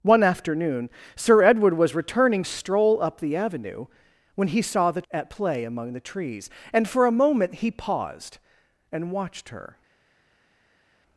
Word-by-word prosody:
One 220 +2 +7
afternoon 160 -8 -1 0.3
Sir 225 -2 +6
Edward 210 -6 +6
was 165 -2 +2
returning 210 - +2
a - - -5
stroll 200 +7 +1
up 160 -1 -3
the 155 -2 -3
avenue 220 +6 -6 0.5
when 195 -1 -1
he 230 +3 0
saw 185 -3 +1
the 180 +1 -6
at 155 -4 -6
play 165 - -4
among 120 +1 -9
the 125 - -10
trees, 125 - -10 0.2
and 225 -1 +2
for 250 +4 +3
a 240 - +3
moment 245 -6 +2
he 225 +1 -3
paused - - -7 0.5
and 165 +3 -7
watched 195 -3 -8
her. - - -16
185 Hz, 155 wpm, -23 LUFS, 160-220 Hz, 0.5 s, One